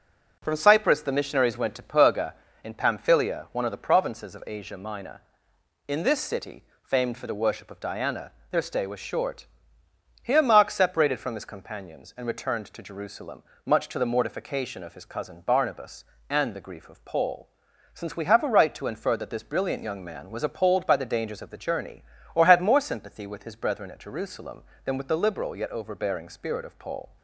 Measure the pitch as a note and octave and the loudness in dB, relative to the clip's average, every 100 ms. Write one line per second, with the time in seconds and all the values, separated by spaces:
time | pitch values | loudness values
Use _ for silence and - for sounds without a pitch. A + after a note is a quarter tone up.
0 | _ _ _ _ - D#3 G#3 G#3+ F#3 C#3+ | _ _ _ _ -4 4 8 8 6 4
1 | - C#3 C#3+ C#3+ B2 A#2 A2+ - - D3+ | 4 0 2 2 2 2 -4 -4 0 8
2 | C3 G2 E2 - _ _ A2+ A2 B2 G#2+ | 8 6 -4 -6 _ _ -12 0 0 2
3 | - E3 A2+ D#2+ D#2+ B2 A#2+ G2+ - F3 | 4 4 4 -2 -6 -2 -2 -4 2 4
4 | D#3 A2 G2+ G#2 - G#2+ F#2+ F#2+ G#2 G#2 | 4 -6 -10 -12 -10 -10 -8 -10 -8 -8
5 | E2+ - _ _ _ _ _ _ - C#3+ | -10 -14 _ _ _ _ _ _ -6 -2
6 | F#3+ D4 - - G2+ - _ _ _ C3 | 0 0 -2 -6 -6 -16 _ _ _ 0
7 | B2+ A#2+ A2+ G#2 A2 G2+ - G2+ G2 G2+ | 0 -4 -8 0 0 0 -12 -10 -8 -4
8 | C3 A2 D2+ _ _ F3 - A#2 G2 G2+ | -4 -6 -12 _ _ -4 -2 -2 -2 -6
9 | - E3 G2+ - - _ _ _ _ _ | -6 -2 -4 -6 -20 _ _ _ _ _
10 | _ _ - C#4+ C4+ G#3+ G3+ - F3+ D#3+ | _ _ 0 2 6 6 6 2 2 4
11 | D3 B2 C3 A2 - G2+ - G#2+ F#2 D2+ | 2 2 -4 -6 -8 -14 -10 -10 -10 -16
12 | C#2 - A#2+ A#2 - A2+ G2+ - G2 G2 | -18 -8 -6 -4 -2 -4 -6 -14 -12 -8
13 | G2+ - F2 C#2 _ _ - D3 - D3 | -8 -10 -12 -14 _ _ 2 2 2 -2
14 | A#2+ B2 A2+ A2+ - C#3 B2+ G#2 E2+ F#2 | 0 2 0 -4 -6 -6 -6 -8 -12 -14
15 | - A2+ F#2 F2 F2+ C3 A#2+ F2 C#2 - | -10 -8 -8 -8 2 2 2 -6 -16 -18
16 | - _ _ D3 C3 G2 F#2 E2 - - | -20 _ _ 0 0 -4 -12 -14 -16 -20
17 | - D3 F#2+ - - _ _ _ _ - | -6 -2 -2 -4 -14 _ _ _ _ -10
18 | E3+ - D#3 A#3 C#4+ G#3+ D#3 - C3 A2 | -8 -4 2 2 4 4 4 0 -6 -2
19 | C3 A2+ G#2+ A2+ - E3 G3 B2+ G#2+ G2+ | -2 -2 -2 -6 -4 -2 -2 -4 -6 -8
20 | F2 D2+ F2 A2 C#3+ - F#3 F#3 F3 C#3 | -10 -12 -10 -4 -4 0 2 2 2 2
21 | A#2+ A#2 A2 G#2+ - G2+ - E3 F2 A1+ | 2 -2 -2 -8 -12 -8 -4 -4 -6 -14
22 | - - - - E3 E3+ F#3 C#4 - A#2 | -20 -20 -6 2 8 8 8 2 2 -8
23 | G2+ - G2+ G2+ A#2 G#2+ A2+ G2+ F#2+ - | -8 -10 -8 -8 -10 -4 -4 -4 -8 -12
24 | G#2 C3+ F#3+ - D2+ A1 - - - C3+ | -10 -8 -8 -10 -12 -14 -18 -8 -4 -4
25 | C3 D#3+ G#3 D#3 E2 F#2 G#2 A2+ G#2 G2 | -2 0 0 0 -6 -4 -6 -6 -8 -4
26 | G2+ F2+ E2+ - E3 A#2 E2 _ F#2+ A1 | -2 -2 -6 -10 -6 -6 -6 _ -10 -10
27 | G1+ _ | -12 _